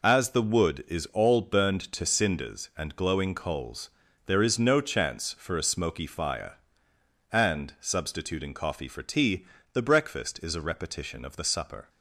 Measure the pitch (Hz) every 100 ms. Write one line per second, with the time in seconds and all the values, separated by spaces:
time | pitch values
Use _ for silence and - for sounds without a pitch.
0 | 107 131 123 123 110 113 87 69 - 85
1 | 76 92 110 123 92 101 98 95 - -
2 | 85 - 104 85 60 50 - - 78 -
3 | 92 95 95 90 90 76 60 - - _
4 | _ _ - 98 113 113 117 143 143 113
5 | 78 55 - - - 85 - - 85 -
6 | 78 - 78 60 50 - _ _ _ _
7 | _ _ _ 113 107 76 71 - - 92
8 | 80 82 - 80 76 - 78 - 67 -
9 | - 151 131 92 - - _ 127 120 151
10 | 151 - - - 82 82 78 - 85 -
11 | - 60 65 - - - 78 53 - _